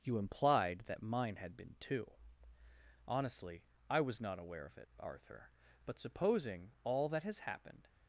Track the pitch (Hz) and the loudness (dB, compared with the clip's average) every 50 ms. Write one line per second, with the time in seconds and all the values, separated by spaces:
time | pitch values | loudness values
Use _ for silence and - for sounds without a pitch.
0 | - 131 117 107 98 92 - - 139 143 143 120 95 90 90 90 107 - - - | 2 2 2 2 2 0 0 6 8 8 8 8 6 4 0 -2 -4 -6 -6 -4
1 | 107 110 117 123 123 113 95 - 95 87 85 - 87 - - - - - 139 123 | -2 -2 0 0 0 0 -2 -4 -8 -10 -8 -10 -12 -14 -12 -14 -2 0 0 0
2 | 104 - - - - - - _ - - - - - - - - - - - - | 0 -4 -12 -20 -20 -20 -20 _ -20 -20 -20 -20 -20 -20 -20 -20 -20 -20 -20 -18
3 | - - 120 135 139 123 - - 98 90 85 85 - - - - - - 135 156 | -4 0 0 2 2 0 -4 -6 -8 -8 -8 -8 -14 -20 -20 -20 -6 2 2 2
4 | 151 127 110 - 113 101 92 87 85 85 85 80 71 - - - - _ - - | 4 2 0 -2 -2 -2 -2 -4 -6 -8 -8 -8 -8 -10 -12 -16 -18 _ -14 -8
5 | - - 69 69 - - 62 - - - _ _ - - - _ - - 123 - | -8 -8 -8 -8 -12 -16 -16 -16 -16 -20 _ _ -20 -20 -20 _ -8 -8 -8 -6
6 | - 117 - - 175 202 240 214 143 113 95 87 90 104 - - - 120 127 135 | -8 -8 -2 2 4 4 4 4 0 -2 -6 -6 -8 -14 -18 -6 -2 2 2 4
7 | 147 151 156 156 160 208 214 - - - - - _ - - - - - - - | 2 2 2 0 -2 -2 -6 -4 -4 -6 -6 -6 _ -16 -16 -16 -20 -20 -20 -20
8 | - | -20